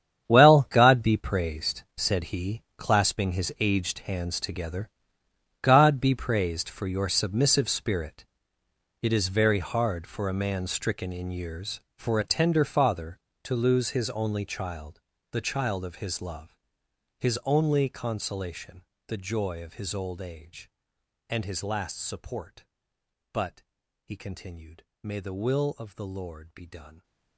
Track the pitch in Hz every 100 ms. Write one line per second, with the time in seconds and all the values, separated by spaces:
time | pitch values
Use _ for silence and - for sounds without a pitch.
0 | _ _ - 120 151 151 127 120 123 131
1 | 110 107 - 95 82 78 - - _ -
2 | - 95 82 87 92 113 _ - - 104
3 | 98 - 95 87 87 - 107 98 90 -
4 | - 92 87 - - 85 82 90 110 _
5 | _ _ _ _ _ _ 135 135 151 135
6 | 135 131 - 110 90 82 - - 95 92
7 | 95 - 98 104 139 - 123 - - 92
8 | 76 - - _ _ _ _ _ _ _
9 | 117 110 92 98 110 101 85 117 117 87
10 | 82 - 98 95 101 95 90 - - -
11 | 92 90 90 90 85 82 101 - _ _
12 | - 110 104 - 170 156 139 - 131 90
13 | 82 98 _ _ - 120 123 127 120 131
14 | 113 110 110 104 101 - 92 82 76 -
15 | _ _ _ 117 - 135 123 95 90 -
16 | 98 - 87 78 80 _ _ _ _ _
17 | _ _ 123 113 - 151 156 147 139 -
18 | 117 107 - 98 90 82 - 87 _ _
19 | - 110 95 113 98 85 82 - 98 101
20 | 92 90 92 80 82 - - _ _ _
21 | _ _ _ 117 101 92 101 107 92 -
22 | - 98 - 117 82 - _ _ _ _
23 | _ _ _ 110 90 - _ _ _ _
24 | _ 104 104 87 92 82 80 82 _ _
25 | 104 104 95 95 117 139 143 - 110 -
26 | 98 95 90 80 82 - 85 82 76 80
27 | _ _ _